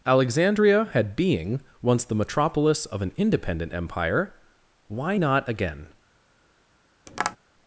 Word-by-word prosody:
Alexandria 190 Hz, -, +5 dB
had 110 Hz, -5 st, 0 dB
being 140 Hz, -, 0 dB, 0.2 s
once 120 Hz, 0 st, +2 dB
the 115 Hz, -3 st, -4 dB
metropolis 150 Hz, +7 st, +1 dB
of 100 Hz, -2 st, -8 dB
an 95 Hz, -2 st, -4 dB
independent 85 Hz, -, -1 dB
empire.... 85 Hz, -1 st, -2 dB, 0.5 s
Why 160 Hz, -, -2 dB
not 135 Hz, -7 st, +2 dB
again? 90 Hz, -10 st, -5 dB
130 Hz, 100 wpm, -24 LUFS, 105-160 Hz, 0.5 s, Alexandria